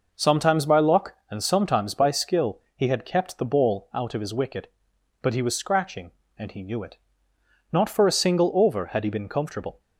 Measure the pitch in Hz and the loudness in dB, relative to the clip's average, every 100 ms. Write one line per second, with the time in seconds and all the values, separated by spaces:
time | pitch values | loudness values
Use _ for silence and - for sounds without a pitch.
0 | _ - 151 147 160 160 143 151 156 175 | _ -2 2 4 2 2 4 4 6 2
1 | - _ _ 104 - 190 202 120 104 - | 0 _ _ -6 0 0 2 0 -2 0
2 | 143 147 - 175 120 - _ _ 127 127 | 0 0 -2 0 0 -4 _ _ -2 -2
3 | - 113 - - 120 143 123 98 - - | -2 -4 -4 -8 -2 2 2 0 -6 -8
4 | 120 113 104 113 131 95 - _ _ _ | -6 -6 -6 -4 -6 -6 -10 _ _ _
5 | _ _ 131 123 120 - - 196 185 - | _ _ -2 0 -2 -4 0 -2 -2 -14
6 | 87 _ _ - 104 104 95 113 87 - | -16 _ _ -14 -12 -10 -8 -8 -8 -16
7 | _ _ _ _ _ _ _ 165 214 - | _ _ _ _ _ _ _ 0 0 2
8 | 202 - 185 175 175 185 214 107 87 110 | 2 4 2 2 2 4 2 2 -4 -2
9 | 107 104 101 143 151 - 92 - _ | -2 -4 -4 -4 -4 -8 -10 -14 _